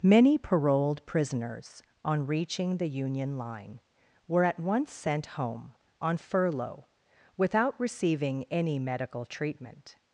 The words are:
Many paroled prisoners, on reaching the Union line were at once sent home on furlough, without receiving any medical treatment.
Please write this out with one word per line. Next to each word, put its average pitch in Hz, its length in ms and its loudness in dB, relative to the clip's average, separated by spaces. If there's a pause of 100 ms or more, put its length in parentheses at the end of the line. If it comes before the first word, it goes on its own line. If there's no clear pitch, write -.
Many 233 360 8
paroled 143 640 2
prisoners, 120 760 -4 (200)
on 151 220 0
reaching 175 520 -2
the 170 120 -2
Union 135 480 -4
line 117 440 -12 (460)
were 175 160 4
at 175 160 2
once 202 320 0
sent 151 360 -2 (100)
home 120 360 -6 (260)
on 165 160 0
furlough, 165 720 -2 (500)
without 220 420 2
receiving 147 720 -2
any 165 300 0
medical 127 460 -4
treatment. - 720 -8 (160)